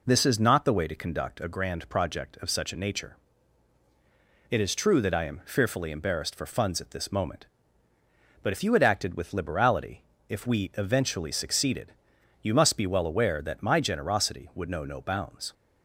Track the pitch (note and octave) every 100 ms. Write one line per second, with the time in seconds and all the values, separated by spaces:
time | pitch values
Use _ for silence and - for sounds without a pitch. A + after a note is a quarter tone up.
0 | - B2 C#3+ A2 A2 C#3 - G2+ D#2 D#2+
1 | F2 D2+ B1+ - F2 F#2 F#2 E2+ - G2
2 | E2+ D#2 C2 - F2+ - D2 D#2 G2+ F#2+
3 | - - _ _ _ _ _ _ _ _
4 | _ _ _ _ _ A#2 G2 - G#3+ E3+
5 | G2 E2+ D#2 C#2+ - - A#2 F#2+ E2 D#2
6 | F#2+ E2+ C#2+ - D2+ - G#2 E2+ - -
7 | - G2 E2 - - _ _ _ _ _
8 | _ _ _ _ G#2+ F#2+ G#3 A#3 A#2+ G2
9 | F#2+ - - G2+ D#2 E2 B2 F#2+ G#1 -
10 | _ _ _ G#2+ A#2+ A2+ F#2 - G2 C3
11 | C3 G2 D#2 - C#2+ - C#3 E2 - _
12 | _ _ _ _ G#2+ A#2+ D#3 - F#2+ F#2
13 | E2 E2+ A2+ D2+ D#2+ C#2+ G2+ D#3+ A2 D#2+
14 | D2+ G#2 - C#2 A#1+ - F2 E2+ C#2+ C#2
15 | D#2 G2 - - - _ _ _